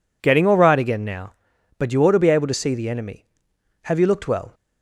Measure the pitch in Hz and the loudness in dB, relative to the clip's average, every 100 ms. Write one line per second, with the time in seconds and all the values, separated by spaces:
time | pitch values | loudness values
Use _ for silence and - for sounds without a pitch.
0 | _ _ 143 139 190 196 170 147 123 110 | _ _ 0 2 4 4 4 4 0 -4
1 | 104 92 92 _ _ _ _ _ 131 131 | -6 -10 -14 _ _ _ _ _ -2 2
2 | 160 196 170 156 143 127 147 123 113 120 | 4 4 2 0 -2 -4 -4 -4 -6 -8
3 | 107 - _ _ _ _ _ _ - 165 | -10 -16 _ _ _ _ _ _ -6 0
4 | 185 196 - 101 - _ _ _ | 0 0 -2 -6 -6 _ _ _